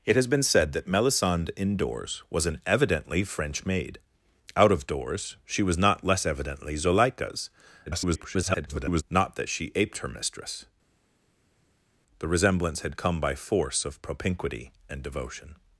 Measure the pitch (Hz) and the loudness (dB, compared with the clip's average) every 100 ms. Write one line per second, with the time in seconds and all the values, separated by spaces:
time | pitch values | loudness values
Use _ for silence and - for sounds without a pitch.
0 | - 113 123 139 135 95 78 76 - 95 | 4 2 4 2 4 4 4 -2 0 2
1 | 127 - 92 87 80 - 98 98 64 57 | 4 2 2 2 -2 -2 -2 0 -2 -4
2 | - - - 80 80 69 87 113 127 80 | -8 -10 -4 0 0 -2 0 4 4 2
3 | - 87 98 - 73 71 95 92 65 - | 0 -2 -2 -4 -4 -4 -2 -2 -4 -12
4 | _ _ _ _ - - 104 87 67 71 | _ _ _ _ -6 6 6 6 0 -4
5 | 62 95 - - - - 95 85 101 - | -2 -6 -6 -14 -6 0 2 4 4 4
6 | 92 92 85 71 71 69 76 76 85 95 | 2 2 0 -2 -6 -8 -8 0 2 4
7 | 127 - - - - _ - - - 87 | 4 0 -8 -8 -10 _ -20 -18 -8 -2
8 | 90 82 - 95 85 92 73 71 80 85 | 0 0 -2 -2 0 -2 -2 -6 0 -2
9 | - 92 - - - - - 92 107 - | 0 0 0 -4 -6 -6 -4 -2 -2 -2
10 | - - - - - - - _ _ _ | -10 -6 -8 -8 -12 -14 -16 _ _ _
11 | _ _ _ _ _ _ _ _ _ _ | _ _ _ _ _ _ _ _ _ _
12 | _ _ 80 85 98 92 82 78 - 71 | _ _ 0 4 4 4 0 -4 -8 -2
13 | 95 85 73 69 - 101 69 - 71 - | -2 0 -2 -4 0 0 2 -2 -6 -10
14 | - 69 95 90 69 62 60 _ _ 69 | -10 -4 -4 -2 -6 -8 -12 _ _ -10
15 | 67 69 62 - 69 73 _ | -8 -8 -8 -12 -18 -20 _